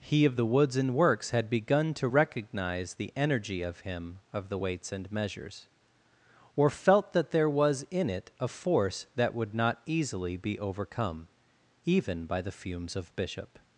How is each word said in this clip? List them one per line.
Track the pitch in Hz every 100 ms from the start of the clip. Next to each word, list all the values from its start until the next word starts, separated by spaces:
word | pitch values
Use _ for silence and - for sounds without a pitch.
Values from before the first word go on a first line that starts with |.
He | - 151
of | 147 123
the | 113
Woods | 127 147 127
and | 131 123
Works | 170 110 -
had | 117 110
begun | 117 110 143 160
to | 151
recognize | 131 135 156 127 107 104 90 90 92
the | - 104 -
energy | 147 131 104 92
of | 87 87
him | 98 87 85 92 _
of | 107 92
the | 98
Weights | 95 90 -
and | 98 92
Measures, | 107 104 - - - - _ _ _ _ _ _ _ - -
or | 147
felt | - - 202 196
that | 180 147
there | 165 156
was | 143 147 135 151
in | 180 156
it | 92 - _
a | 127
force | - 180 156 95 - - 123
that | 120
would | 117 110
not | 113 117 117 -
easily | 160 139 98 90 90
be | 104 101
overcome, | 101 95 98 - 104 80 82 _ _ _ _ _ -
even | 185 - 85 82
by | 90
the | 92
fumes | - 95 87 87 98
of | 87 -
bishop. | 90 - 92 - _